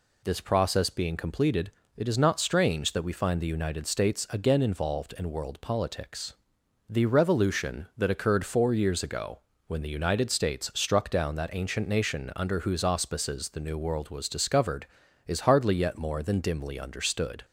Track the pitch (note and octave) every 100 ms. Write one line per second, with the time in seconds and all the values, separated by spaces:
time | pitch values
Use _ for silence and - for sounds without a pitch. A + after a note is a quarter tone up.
0 | _ _ G2 F2+ - F#2+ F#2+ G2 F2 -
1 | F2 E2 E2 - D3+ G2 E2 _ _ -
2 | A#2 A#2 D3+ - - F3 D#3+ D#2+ D2 -
3 | E2+ - F#2+ F2 E2 D#2+ D#2 D#2+ D#2 -
4 | G2+ - - A2 C3 C#3+ B2 F#2 D#2 D2+
5 | - - F2 D#2 C#2 - - A#2 E2+ -
6 | - - - - _ _ _ _ - A2
7 | A#2 C3 E3+ D3 G2 - C2+ B1 F2 -
8 | G2 G2 A2 G2+ F2+ B2 A#2+ A2+ G2 F2
9 | E2+ A#1+ G1+ - _ _ _ E2 D2+ D2
10 | E2+ G#2 B2+ - D#2+ C2 - - - G2+
11 | - F#2 D2 D#2 E2 F#2+ F#2 - G#2 G#2
12 | G#2+ D2 C2+ - F#2 F#2 G2+ F2 F#2 F2
13 | - - - C#2+ - D#2+ D#2 D#2 D#2+ D#2
14 | D2+ D2 - - - C#3 C3+ C#2 - _
15 | _ _ - E2 - C#3 A#2 F2+ F2 -
16 | D#2 D2+ D#2 G2+ F2 D#2+ C#2 C2+ C2+ C2
17 | - - C#2+ - -